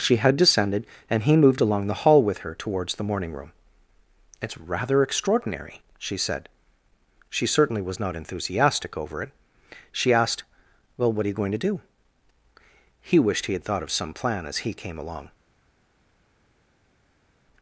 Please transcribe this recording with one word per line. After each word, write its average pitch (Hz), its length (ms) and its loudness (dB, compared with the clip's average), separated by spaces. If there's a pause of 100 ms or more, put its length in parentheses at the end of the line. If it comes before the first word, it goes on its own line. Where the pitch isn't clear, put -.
She - 140 4
had 131 200 4
descended 107 500 2 (260)
and 110 120 2
he 147 120 6
moved 135 260 6
along 104 240 2
the 101 160 -4
hall 151 220 8
with 101 160 -2
her 80 160 -10
towards 92 400 -6
the - 80 -8
morning 95 300 -4
room. 71 180 -12 (920)
"It's - 160 -10
rather 117 460 0
extraordinary," 131 800 -2 (160)
she - 180 -6
said. - 320 -6 (800)
She - 160 -2
certainly 113 380 2
was 90 160 -6
not 92 160 -4
enthusiastic 90 840 -2
over 76 240 -6
it. 131 100 -8 (600)
She - 200 0
asked, 117 320 2 (540)
"Well, 120 160 0
what 104 140 -2
are - 20 0
you 101 80 -6
going 101 140 -2
to 113 180 -2
do?" 190 120 -4 (1160)
He - 200 4
wished 104 260 2
he 104 80 -2
had 90 100 -4
thought 98 200 -2
of - 80 -8
some 78 200 -4
plan 98 360 -4
as - 180 -8
he 107 80 -2
came 85 240 -12
along. 78 320 -10 (2250)